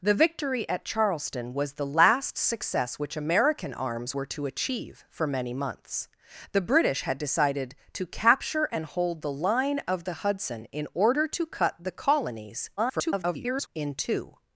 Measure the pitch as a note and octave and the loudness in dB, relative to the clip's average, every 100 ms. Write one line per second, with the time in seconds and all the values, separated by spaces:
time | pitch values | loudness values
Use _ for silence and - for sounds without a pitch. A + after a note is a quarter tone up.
0 | F#3 G3+ D#4+ - C#4+ B3 - F3+ - A3 | 2 4 4 2 -4 -2 -2 -4 -2 2
1 | G#3+ D#3+ - B2+ A#2+ C3 C#3+ - C#3+ D#3 | 2 2 -4 -4 -4 -2 -2 -2 0 8
2 | F3+ B3+ - - - A3+ - D#3+ B2 - | 8 6 -2 0 -2 0 -2 0 -2 -2
3 | F3+ D#3 D3+ F3 C4+ D4+ D#3+ - B2+ A#2 | -4 -2 2 4 4 0 -6 -4 -2 -2
4 | B2 C#3 C3+ - C#3 - - B3 A2 - | -2 -4 -4 -4 -4 -4 -4 -4 -6 -12
5 | - - D3+ C3+ B2 B2+ C#3 F#2 - - | -20 -4 -2 0 -2 -2 -4 -6 -8 -8
6 | - _ _ - - G3 F3 C#4+ A#3+ C#3 | -8 _ _ -20 0 0 4 4 4 0
7 | - C#3+ D3 - D3 C#3 B2+ - _ - | -2 -2 -2 2 2 2 -6 -10 _ -8
8 | F3+ - A3+ C4 - D#4 D#4 E3 D#3+ - | -6 2 4 4 2 -2 -2 -2 -4 -2
9 | F3 E3 D#3 C#3 F3 A#3+ C#4 C#4+ - F#3 | -2 -2 -4 0 0 2 0 -2 -2 -4
10 | F3 E3+ G3+ G3 - A2+ A#2 D3+ D3 E3 | -4 -2 -2 -2 -4 -6 -8 -6 -6 2
11 | G#3+ C4 D#4 - E4 - E3+ - F3+ - | 2 2 -2 -2 -6 0 0 0 -10 -2
12 | - D4+ D#3 A2 G#2+ - - - A#3+ - | 2 2 0 -6 -8 -8 -8 -2 -2 0
13 | - G3 F3 E3 A#3+ C4 - E3 D3 C#3 | -2 -2 -2 -2 -4 -4 -6 -4 -4 -4
14 | - F#3+ C2+ - _ | -2 -2 -4 -16 _